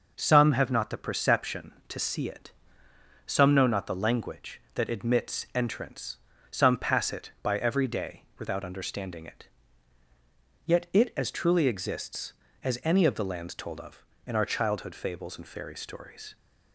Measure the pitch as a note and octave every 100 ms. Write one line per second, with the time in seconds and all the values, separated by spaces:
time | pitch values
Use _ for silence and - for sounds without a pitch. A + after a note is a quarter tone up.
0 | _ - - D3+ D3 B2+ B2+ B2 G#2+ -
1 | - G2 - A#2 - F2+ - - _ -
2 | - - A#2 - - _ _ - - -
3 | _ - - - C#3+ C#3+ B2+ G#2+ - F#2
4 | G#2+ A#2+ - D#2+ - - _ - A2+ A2+
5 | A#2 A#2+ - - - B2 A#2+ - F2 -
6 | - - _ _ _ - C3 B2+ - B2+
7 | - F#2+ - _ G#2+ G#2 A#2 B2+ C3 G#2
8 | E2 - _ - A2+ G2 F#2+ F#2 - -
9 | F#2+ E2+ E2 - - _ _ _ _ _
10 | _ _ _ _ _ _ - E3+ - G3
11 | B3+ - B2+ - E3+ F3 C#3 G2 A2 E2+
12 | - - - _ _ _ C3+ A#2+ D#3+ F#3+
13 | E3 G#2 F#2+ F2+ E2+ - E2+ D#2+ D#2+ -
14 | _ _ - A2+ G#2 - A2 G#2 F#2+ -
15 | F#2+ F2 F2+ - E2+ - D#2+ D#2 - -
16 | - - - - _ _ _